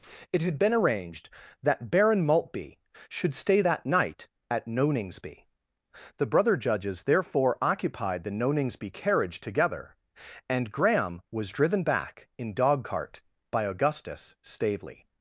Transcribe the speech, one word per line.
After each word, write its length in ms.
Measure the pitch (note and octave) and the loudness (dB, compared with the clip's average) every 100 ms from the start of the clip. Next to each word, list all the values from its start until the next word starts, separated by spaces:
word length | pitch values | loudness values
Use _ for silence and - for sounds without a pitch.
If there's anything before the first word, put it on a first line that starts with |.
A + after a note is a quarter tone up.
| - - - | -20 -20 -2
It 80 | F3 | 0
had 160 | E3+ C#3+ | 0 2
been 160 | G#3 | 4
arranged 560 | A#3 F3 G#2+ F2 E2 - - - - | 4 4 2 -4 -12 -16 -20 -20 -2
that 300 | C#3 - A2+ | 0 0 2
Baron 340 | F3+ G#3+ G#3+ | 4 4 4
Maltby 540 | D3+ E3 - G2+ D2+ - _ - - | 4 4 2 -10 -10 -16 _ -20 -12
should 280 | - E3+ | -2 -2
stay 260 | - - G3 | 0 2 4
that 260 | F3 D#3+ | 4 0
night 440 | B2+ F3+ G2 - - _ _ | 0 0 0 -4 -20 _ _
at 160 | A#2 | -4
Noningsby. 800 | - A#2 D3 C3+ F#2+ - D#2 - _ _ _ _ _ - - - | -2 0 2 2 -4 -10 -14 -16 _ _ _ _ _ -20 -20 -4
The 80 | |
brother 300 | B2+ D3+ G#3 | 2 4 4
judges 480 | E3+ A#2+ G#2+ G2+ F#2 | 2 0 0 -2 -4
therefore 540 | - E3 F3+ C#3+ C3 - | 2 2 2 0 2 2
occupied 640 | C#3+ F#3+ E3+ - G#2 F2+ | 0 0 -4 -4 -4 -2
the 80 | G2+ | -4
Noningsby 600 | G2+ B2+ D3+ C3 - G2+ | -2 0 0 -2 -4 -10
carriage 480 | - G3+ F#3 F#2+ - | -4 0 0 0 -6
together, 560 | A#2 G#2 E3 D#2+ B1+ _ _ - - - - | -4 0 0 -2 -12 _ _ -20 -20 -20 -4
and 240 | B2+ A2+ | -2 -2
Graham 500 | - G3 G#3+ F#2 E2+ _ | 0 2 2 -2 -6 _
was 200 | A2+ G2+ | -6 -6
driven 320 | - D#3+ G3+ | 0 0 2
back 460 | D#3+ A#2 C2+ - - - | 0 -2 -4 -16 -20 -10
in 160 | A#2 | -8
dog 320 | G2+ C3 C#3+ | 0 2 2
cart 380 | A2 F2+ C#2+ - _ _ _ | -2 -6 -6 -14 _ _ _
by 140 | A#2 | -2
Augustus 720 | G#2 F#2+ C#3+ D3+ - D2+ - _ | -2 0 0 0 -10 -12 -14 _
Staveley. 640 | - - A2 G2+ - - _ _ | -14 -2 -2 -2 -8 -18 _ _